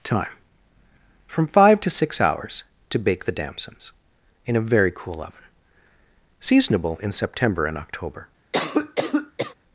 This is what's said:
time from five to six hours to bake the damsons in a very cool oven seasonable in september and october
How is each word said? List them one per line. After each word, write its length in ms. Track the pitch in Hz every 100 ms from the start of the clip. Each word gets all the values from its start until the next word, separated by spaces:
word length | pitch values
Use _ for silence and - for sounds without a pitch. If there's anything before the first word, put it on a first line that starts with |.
time 260 | - 107 - - _ _ _ _ _ _ _ _ _
from 180 | -
five 340 | 160 202 202 208
to 100 | 196
six 280 | - 151 -
hours 440 | 85 - - - - _ _
to 80 | -
bake 280 | 101 90
the 60 | -
damsons 600 | 85 71 - - - - _ _ _ _ _ -
in 80 |
a 60 | 117
very 300 | 113 117 95
cool 280 | - - 80
oven 220 | 78 - - _ _ _ _ _ _ _ _ _
seasonable 600 | - 262 262 98 82 80
in 80 | 101
september 560 | - 107 - 120 85 78
and 100 | 78
october 500 | 80 - 82 - - _ _ - - 302 302 - - 311 - - - - _